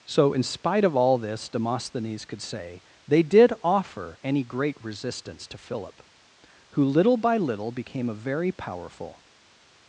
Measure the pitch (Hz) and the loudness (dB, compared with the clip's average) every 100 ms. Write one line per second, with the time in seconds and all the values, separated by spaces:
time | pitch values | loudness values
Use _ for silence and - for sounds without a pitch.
0 | - - 139 135 123 - 170 202 202 135 | 2 4 4 4 -2 -2 0 2 2 4
1 | 127 127 107 110 - 117 113 123 - 131 | 4 2 -2 -8 -6 -4 -2 -2 -4 -6
2 | 113 107 - 104 - 110 87 90 _ _ | -6 -8 -10 -12 -10 -10 -10 -14 _ _
3 | - 151 156 208 240 - 170 196 175 - | 2 2 6 8 8 4 0 0 -2 -12
4 | 85 80 135 143 120 123 147 139 113 104 | -14 -8 -2 -2 -2 -4 -4 -6 -12 -8
5 | 123 - 101 82 - 104 - 120 87 - | -8 -8 -14 -16 -16 -18 -10 -10 -10 -16
6 | - _ _ _ - - _ - 139 143 | -20 _ _ _ -20 -20 _ 0 4 4
7 | 208 247 233 233 156 104 110 127 113 135 | 4 4 2 0 0 -2 -6 -8 -8 -6
8 | 120 107 120 143 180 - - 90 82 - | -4 -4 -4 -2 -4 -4 -10 -10 -12 -12
9 | 82 - _ _ _ _ _ _ | -14 -14 _ _ _ _ _ _